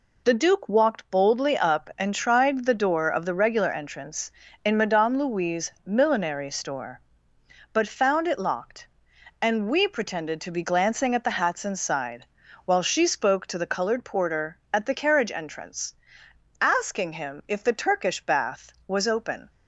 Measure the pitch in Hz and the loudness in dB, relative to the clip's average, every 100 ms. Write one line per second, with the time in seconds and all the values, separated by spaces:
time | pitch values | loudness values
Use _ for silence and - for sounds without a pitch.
0 | _ _ - 233 320 392 - 214 220 220 | _ _ 2 4 4 2 2 4 4 0
1 | - 190 196 226 277 277 170 151 - - | -2 4 4 4 2 2 2 0 -2 -6
2 | 196 196 240 240 269 269 247 214 202 160 | -4 -2 2 4 4 2 0 2 2 2
3 | 160 165 165 180 220 226 175 151 147 151 | 0 -2 -2 0 2 2 0 -2 -8 -12
4 | 147 - - _ - - 214 214 214 214 | -12 -10 -12 _ -20 -6 -2 2 4 4
5 | 226 262 285 208 170 170 - _ - 214 | 4 2 0 -2 -2 -4 -8 _ -2 2
6 | 311 247 165 143 139 - 151 135 117 127 | 2 2 -2 -4 -6 -8 -8 -8 -10 -14
7 | _ _ _ _ _ - - 220 214 - | _ _ _ _ _ -20 -4 -2 -2 0
8 | 262 302 330 - 190 120 - - - _ | 2 2 0 -2 -2 -2 -6 -20 -20 _
9 | _ _ - _ 226 226 208 320 403 - | _ _ -20 _ 0 0 0 2 2 0
10 | 208 180 160 160 - 175 165 175 196 220 | -6 -6 -4 -4 -4 -6 0 2 2 0
11 | 262 240 240 214 175 175 202 190 - 143 | 0 0 0 0 -2 -2 -6 -4 -2 -2
12 | 123 120 - _ - - - 180 175 302 | -4 -10 -20 _ -20 -12 0 2 2 2
13 | 349 - 208 190 - 175 170 - 185 247 | 2 2 2 2 -2 -6 -4 -2 -2 -2
14 | - 202 170 160 156 170 _ 214 214 262 | -2 -2 0 -2 -4 -10 _ -2 -2 -2
15 | 294 302 220 170 151 - 85 - - _ | 2 2 0 -6 -10 -12 -14 -12 -12 _
16 | _ - - _ _ _ 247 466 - - | _ -20 -20 _ _ _ 0 0 -2 -4
17 | 175 160 143 147 - 208 240 233 370 403 | -4 -6 -10 -12 -8 -2 -2 0 -2 0
18 | 190 - - 147 120 139 - _ - 190 | -2 -4 0 0 0 -8 -20 _ -4 -2
19 | 214 226 226 123 - _ | 0 -2 -4 -10 -12 _